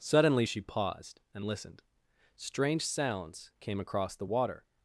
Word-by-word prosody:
Suddenly 150 -6 +7
she 105 -1 -2
paused, 100 - -4 0.2
and 100 - -8
listened. 105 -2 -6 0.5
Strange 150 +4 0
sounds 110 - -2
came 100 -2 -4
across 95 0 -2
the - - -7
water. - - 0
110 Hz, 135 wpm, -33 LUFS, 100-145 Hz, 0.5 s, Suddenly